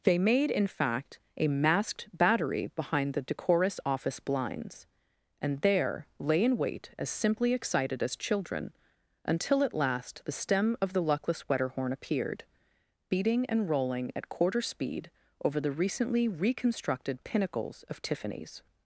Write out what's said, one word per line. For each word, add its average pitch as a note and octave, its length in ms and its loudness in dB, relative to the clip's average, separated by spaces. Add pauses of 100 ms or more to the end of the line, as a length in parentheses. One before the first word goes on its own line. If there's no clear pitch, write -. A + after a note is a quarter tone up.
They F3 140 6
made, A#3+ 320 4
in G3+ 180 2
fact, B2+ 520 -2 (180)
a D#3+ 100 2
masked D#3 640 2
battery D#3+ 560 2
behind C#3+ 460 -2
the C#3+ 80 0
decorous F3 640 2
office C3+ 340 -2
blinds, - 680 -4 (520)
and C#3+ 220 -2
there E3+ 460 2 (100)
lay D#3 260 2
in B3+ 140 2
wait - 400 -4
as - 120 -4
simply A#3+ 440 0
excited C3+ 480 0
as B2+ 140 -2
children - 580 -2 (520)
until C4+ 380 2
at - 120 -2
last C3 500 -2
the D3 60 -4
stem G#3 500 0
of F#3+ 120 -2
the F#3 80 2
luckless D#3 420 0
Wetterhorn C3 480 0
appeared, - 540 -4 (640)
beating A3+ 360 2
and A3 240 0
rolling B2+ 460 0
at - 140 -6
quarter F#3+ 320 0
speed - 500 -6 (340)
over D3 160 0
the C#3+ 100 0
recently A3 560 0
reconstructed F3 960 -2
pinnacles - 600 -2
of - 180 -10
Tiffany's. - 600 -6 (220)